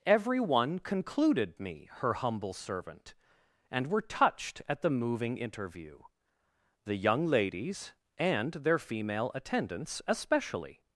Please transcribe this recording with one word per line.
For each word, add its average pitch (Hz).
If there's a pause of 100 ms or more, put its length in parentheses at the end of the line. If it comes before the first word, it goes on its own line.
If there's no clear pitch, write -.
Every 226
one 151
concluded 190
me 85
her 120
humble 107
servant, - (560)
and 127
were 208
touched -
at 147
the 175
moving 120
interview; 90 (840)
the 104
young 107
ladies, 113 (240)
and 156
their 160
female 107
attendants, 135
especially. - (140)